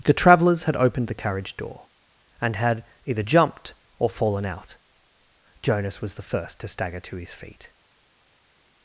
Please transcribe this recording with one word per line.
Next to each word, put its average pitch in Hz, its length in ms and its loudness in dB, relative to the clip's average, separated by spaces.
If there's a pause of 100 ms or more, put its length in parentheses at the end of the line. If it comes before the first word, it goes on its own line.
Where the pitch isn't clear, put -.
The 147 80 4
travellers 175 500 6
had 160 140 0
opened 123 320 2
the 101 120 -8
carriage 98 360 -6
door, - 300 -12 (520)
and 113 160 -2
had 113 280 0 (220)
either 107 160 -2
jumped 139 560 2 (240)
or 117 100 2
fallen 101 360 0
out. 92 320 -8 (840)
Jonas 104 400 -2
was 104 140 -8
the 98 80 -12
first - 380 -6
to 98 80 -8
stagger 90 320 -6
to - 160 -12
his 87 160 -12
feet. - 400 -20 (1120)